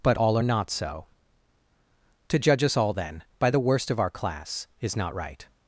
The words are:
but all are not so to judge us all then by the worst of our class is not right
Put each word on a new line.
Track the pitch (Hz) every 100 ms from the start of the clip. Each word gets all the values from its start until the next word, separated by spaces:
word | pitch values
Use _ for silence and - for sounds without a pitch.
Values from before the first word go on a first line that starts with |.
but | 135
all | 117 113 113
are |
not | 120 113 95
so | - 73 78 - _ _ _ _ _ _ _ _ _ _ _ _
to | 160
judge | 151 139
us | 139 131
all | 107
then | 95 78 80 - _
by | 123
the | 139
worst | 123 135 -
of | 113
our | 95
class | - 92 76 73 - - _
is | 110 113
not | 90
right | 71 76 67 - _